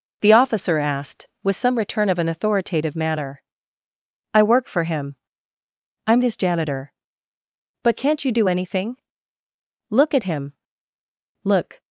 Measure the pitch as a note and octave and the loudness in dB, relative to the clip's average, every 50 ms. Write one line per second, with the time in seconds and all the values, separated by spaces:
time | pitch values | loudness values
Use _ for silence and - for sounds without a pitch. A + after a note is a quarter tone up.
0 | _ _ _ _ - G#3 G#3+ A#3 C4 - - G3+ - - E3 D3+ D3 D3 C#3+ C#3 | _ _ _ _ 4 6 6 6 6 2 -2 -2 0 0 0 0 0 -2 -4 -4
1 | C#3+ - - _ - _ _ _ _ G3 G3 - - B3 B3+ A#3+ G#3 - - A3 | -6 -8 -12 _ -18 _ _ _ _ -2 -2 0 0 0 0 0 -4 -4 -2 -2
2 | G#3 G3+ F3 F3 E3 E3 E3 _ - G#3+ G#3 G3 F#3 - E3+ D#3 D3+ D3+ D3+ D#3+ | 0 0 0 0 -2 -4 -2 _ -2 -2 -2 -2 -2 -2 -4 -2 -2 -2 -4 -2
3 | D#3+ D#3+ D#3+ D3+ C#3+ C3+ C#3 - _ _ _ _ _ _ _ _ _ _ _ _ | -2 -2 -2 -4 -6 -10 -12 -16 _ _ _ _ _ _ _ _ _ _ _ _
4 | _ _ _ _ _ _ - G#3+ G#3+ G#3 A#3 C4 B3 - - F3+ E3 E3 E3 D3 | _ _ _ _ _ _ 2 2 4 4 2 2 0 -2 -4 -4 -2 -2 -2 -4
5 | C#3 C#3+ C#3 _ _ _ _ _ _ _ _ _ _ _ _ _ _ _ _ _ | -4 -8 -10 _ _ _ _ _ _ _ _ _ _ _ _ _ _ _ _ _
6 | _ - A#3 B3 A#3+ A#3+ - - - F3+ F3 E3 D#3+ D3+ C#3 C3+ C#3 - _ _ | _ 2 2 2 2 0 0 0 -2 0 0 0 -2 -4 -4 -6 -8 -12 _ _
7 | _ _ _ _ _ _ _ _ _ _ _ _ _ _ _ _ _ A#3+ A3+ - | _ _ _ _ _ _ _ _ _ _ _ _ _ _ _ _ _ -2 0 0
8 | - C#4 D#4 D4 - C4 A3 A#3 G#3+ F#3+ F3+ F3+ F#3 - - F#3 G3 A3 B3+ _ | 0 0 0 0 -2 -2 0 2 2 2 0 -2 -4 -4 -4 -4 -4 -4 -10 _
9 | _ _ _ _ _ _ _ _ _ _ _ _ _ _ _ _ _ _ G#3+ A#3 | _ _ _ _ _ _ _ _ _ _ _ _ _ _ _ _ _ _ 2 2
10 | D4+ D#4 - C4 - F#3 D#3+ C#3+ C#3 C#3+ _ _ _ _ _ _ _ _ _ _ | 2 2 2 -2 0 -2 -6 -6 -6 -10 _ _ _ _ _ _ _ _ _ _
11 | _ _ _ _ _ _ _ _ _ F#3+ G3+ F3+ - _ - _ _ _ | _ _ _ _ _ _ _ _ _ 0 0 0 0 _ -16 _ _ _